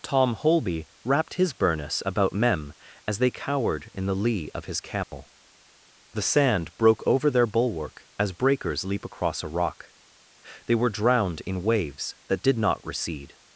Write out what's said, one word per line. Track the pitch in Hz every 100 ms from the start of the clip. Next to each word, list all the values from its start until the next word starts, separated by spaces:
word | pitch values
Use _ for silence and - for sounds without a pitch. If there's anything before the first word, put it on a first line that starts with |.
Tom | - 139 127
Holby | 110 151 170 104 82 76 -
wrapped | 120 143 -
his | - 185
burnous | - 92 78 71 -
about | 98 95 98
Mem | 101 120 85 73 - - - -
as | 104
they | 127
cowered | - - 143 110 78 -
in | -
the | 95
lee | 95 113 107 76
of | -
his | - 82
camel. | - 104 92 69 64 - - - - - - - _
The | 113
sand | - 147 139 98 82 -
broke | 113 113
over | - 131 147
their | 123 120
bulwark | 110 123 85 73 - - -
as | 104
breakers | 90 131 139 85 73
leap | 95 101
across | - - 87 80
a | 80
rock. | 82 85 - - - - _ _ _ - -
They | -
were | 117 120
drowned | 104 110 123 95 82
in | - 92
waves | 95 113 76 67 - - -
that | 98
did | 135 117
not | 104 -
recede. | 80 78 - 76 71 - _